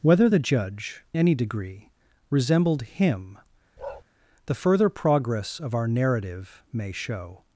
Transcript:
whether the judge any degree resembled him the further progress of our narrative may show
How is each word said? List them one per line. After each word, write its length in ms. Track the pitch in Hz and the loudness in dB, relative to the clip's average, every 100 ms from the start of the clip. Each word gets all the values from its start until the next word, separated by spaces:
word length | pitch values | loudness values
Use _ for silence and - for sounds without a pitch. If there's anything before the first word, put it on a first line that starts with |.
whether 260 | 151 175 233 | 6 6 6
the 120 | 196 | 4
judge 640 | - 131 95 101 - - _ | 2 -2 -2 -8 -14 -16 _
any 220 | 160 170 135 | 0 2 2
degree 560 | 110 107 95 95 - _ _ _ _ | -2 -4 -8 -12 -20 _ _ _ _
resembled 500 | 143 123 165 170 151 | -2 2 2 2 0
him 560 | 113 - 190 98 95 98 _ _ _ - - - _ _ _ _ - | -6 0 0 0 -8 -20 _ _ _ -14 -14 -14 _ _ _ _ -8
the 80 | |
further 340 | 131 185 190 214 | -2 2 4 2
progress 720 | - 156 147 120 110 104 - | 2 2 2 2 -4 -6 -10
of 140 | 143 117 | -4 -2
our 140 | 117 | 0
narrative 760 | 117 131 120 95 90 95 - _ | 0 2 0 -4 -10 -14 -20 _
may 220 | 113 101 | -8 -6
show 480 | 92 - 104 87 92 _ | -8 -8 -8 -10 -18 _